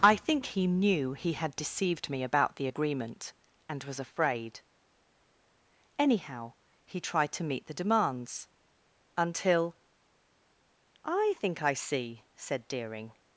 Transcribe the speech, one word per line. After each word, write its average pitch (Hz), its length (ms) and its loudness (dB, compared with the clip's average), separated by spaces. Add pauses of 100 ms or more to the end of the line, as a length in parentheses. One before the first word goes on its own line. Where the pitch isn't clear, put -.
I 214 120 10
think 285 320 0
he 185 180 0
knew 180 480 2
he 165 200 -2
had 156 220 -4
deceived - 540 -2
me 131 140 -2
about 139 320 2
the 135 120 -2
agreement 131 680 -4 (360)
and 143 140 -6
was 135 160 -10
afraid. 127 640 -2 (1400)
Anyhow, 147 560 0 (320)
he 180 140 -6
tried 151 320 0
to - 120 -6
meet 143 220 -4
the 151 80 -12
demands, 175 720 -2 (680)
until" 170 580 2 (1300)
"I 403 340 0
think 170 260 -2
I 143 100 2
see," 120 500 -6 (120)
said - 320 -6
Deering. 110 440 -8 (240)